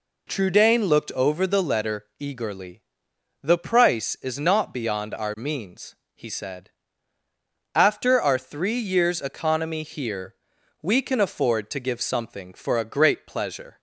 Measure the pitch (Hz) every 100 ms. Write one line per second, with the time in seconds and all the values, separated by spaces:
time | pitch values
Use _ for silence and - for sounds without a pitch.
0 | _ _ - - 190 185 226 233 202 151
1 | - 131 135 151 185 196 170 113 107 107
2 | _ _ 143 123 110 95 92 90 _ _
3 | _ _ _ _ 139 165 - 233 233 117
4 | - - 131 123 156 208 - 127 113 107
5 | 107 - 107 107 135 147 95 87 - _
6 | _ _ 113 - 98 90 92 _ _ _
7 | _ _ _ _ _ _ _ 151 190 -
8 | 247 254 147 127 - 147 190 240 208 185
9 | 175 170 143 - 160 160 160 160 156 -
10 | 120 98 92 _ _ _ _ _ 165 240
11 | 262 254 190 - 131 110 104 143 123 120
12 | - 120 113 101 92 - - 120 113 139
13 | 151 131 - 120 101 - 76 _